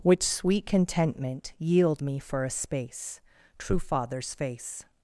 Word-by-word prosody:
Which 180 Hz, 0 st, +7 dB
sweet 190 Hz, +2 st, +2 dB
contentment 160 Hz, -, +1 dB
yield 165 Hz, -2 st, +4 dB
me 140 Hz, -1 st, -3 dB
for 135 Hz, -1 st, -3 dB
a -, -, -3 dB
space, 130 Hz, -2 st, -4 dB, 0.4 s
True -, -, -1 dB
father's 130 Hz, -4 st, -3 dB
face. 125 Hz, -5 st, -6 dB
140 Hz, 130 wpm, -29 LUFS, 130-175 Hz, 0.4 s, Which